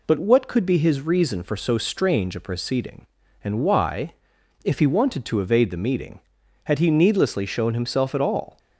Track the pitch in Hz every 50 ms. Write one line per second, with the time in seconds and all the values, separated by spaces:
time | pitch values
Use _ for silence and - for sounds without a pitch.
0 | _ - 160 131 180 202 240 269 254 - - 240 185 185 180 160 147 165 147 139
1 | 139 160 175 180 170 123 107 90 85 - 107 - - - 120 110 - - - -
2 | 185 190 165 113 92 92 - 90 - - 92 87 - - 131 127 - - - -
3 | - _ _ _ _ _ _ _ - 104 104 110 139 185 208 123 87 80 80 95
4 | 139 170 _ _ _ _ _ _ _ _ _ _ - - - - 156 139 143 196
5 | 262 269 - 143 113 - 117 104 95 90 117 117 120 92 90 85 95 123 135 -
6 | - - - - _ _ _ _ _ _ _ _ _ - 151 127 170 170 156 151
7 | 170 208 208 196 151 120 - 101 98 98 - - 113 117 113 117 120 - - 131
8 | 135 131 - 135 139 185 226 - - - - _ _ _ _